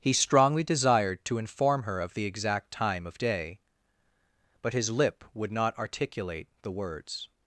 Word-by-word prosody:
He 135 - +3
strongly 140 +4 +6
desired 120 - +3
to 120 - -1
inform 135 +5 +1
her 100 -4 -4
of 85 +1 -6
the 105 - -2
exact 105 +1 -2
time 95 -6 -2
of 85 +7 -13
day, 100 -7 -2 1.0
but 115 - -2
his 120 -3 +1
lip 120 +7 +1
would 110 -2 -5
not 115 +1 0
articulate 100 - -5
the - - -8
words. 90 -6 -7
110 Hz, 160 wpm, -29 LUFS, 95-125 Hz, 1.0 s, strongly